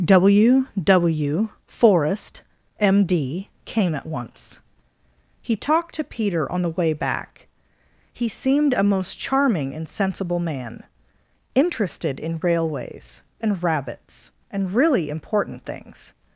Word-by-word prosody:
W 200 +8 +6 0.2
W 170 +1 +2 0.2
Forrest, 195 -4 +2 0.4
M 200 -1 +5
D, 175 +1 -2 0.2
came 195 -7 0
at 145 - -6
once. 125 -7 -8 0.8
He 230 - 0
talked 320 +9 0
to 310 - -3
Peter 200 - -2
on 180 +1 -1
the 170 - -1
way 160 -1 0
back. 150 - -5 0.6
He 240 - -3
seemed 275 +5 +2
a - - +2
most 195 -2 0
charming 230 - +1
and 160 0 -7
sensible 190 -2 -2
man, 135 -9 -6 0.7
interested 210 - 0
in 165 +1 -5
railways, 165 -4 -3 0.2
and 210 -5 -1
rabbits, 155 -8 -4 0.2
and 195 -2 -3
really 250 - +3
important 160 +7 -3
things. - - -12
185 Hz, 120 wpm, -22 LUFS, 160-220 Hz, 0.8 s, W